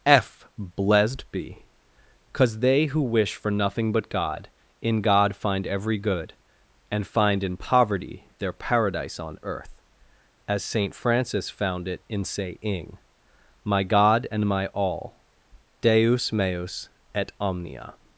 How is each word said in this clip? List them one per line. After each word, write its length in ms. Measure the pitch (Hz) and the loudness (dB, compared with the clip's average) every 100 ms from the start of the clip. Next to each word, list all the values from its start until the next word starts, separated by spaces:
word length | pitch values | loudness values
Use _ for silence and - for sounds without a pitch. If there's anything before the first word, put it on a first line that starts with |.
"f 400 | 143 139 - - - - | 6 4 4 -18 -20 -12
Blessed, 680 | 95 - 98 104 107 127 - | -10 -4 4 4 4 -2 -8
be 340 | 95 73 - - _ _ _ _ _ _ | -8 -8 -14 -20 _ _ _ _ _ _
cause 260 | - 123 110 | 0 0 2
they 260 | 127 135 | 2 2
who 160 | 156 151 | 2 0
wish 340 | 127 113 104 | 2 2 0
for 160 | - 107 | -2 -2
nothing 400 | 101 101 - 113 | 0 0 0 0
but 180 | 110 - | -2 -2
God, 400 | 98 82 78 98 _ _ _ | -4 -4 -6 -12 _ _ _
in 200 | 113 110 | -2 0
God 340 | 104 101 101 | 4 4 4
find 320 | 101 104 95 95 | 0 -2 -2 -2
every 300 | 98 107 107 | -4 -2 -2
good, 340 | 104 90 80 - _ _ _ _ _ | -2 -2 -6 -16 _ _ _ _ _
and 160 | 107 | -4
find 380 | 98 117 104 101 | -2 2 2 2
in 120 | 92 90 | -2 -6
poverty 680 | - 127 110 98 73 - _ _ | 2 2 4 0 -6 -14 _ _
their 140 | 95 | -8
paradise 680 | - - 120 104 87 69 - | -6 -2 0 0 -2 -8 -8
on 180 | 80 78 | -12 -10
earth, 380 | 101 82 - - _ _ _ _ _ _ - | -10 -10 -12 -20 _ _ _ _ _ _ -4
as 160 | 104 | -4
Saint 320 | - 110 101 | -2 -2 -2
Francis 540 | - 123 120 123 104 - | -2 0 2 0 -4 -6
found 380 | - 98 90 90 | -4 -4 -4 -6
it 160 | 90 _ | -8 _
in 140 | 104 | -6
say 340 | 95 - 92 - | -4 -6 -8 -6
ing: 360 | 107 92 80 92 _ _ _ _ _ _ | -6 -6 -8 -18 _ _ _ _ _ _
My 200 | 104 98 | -2 0
God 440 | 95 104 104 117 123 | 4 4 6 4 0
and 160 | 107 104 | -2 0
my 200 | 98 98 | 0 -2
all: 580 | 101 98 82 - _ _ _ _ - _ _ | -2 -2 -4 -10 _ _ _ _ -20 _ _
"Deus 500 | 113 110 113 123 - | 4 6 4 2 0
meus 580 | 110 95 90 90 - - _ _ | 0 0 -2 -6 -10 -16 _ _
et 200 | 104 98 _ | -6 -6 _
omnia." 540 | 101 90 87 64 - - _ | -4 -2 -6 -12 -16 -18 _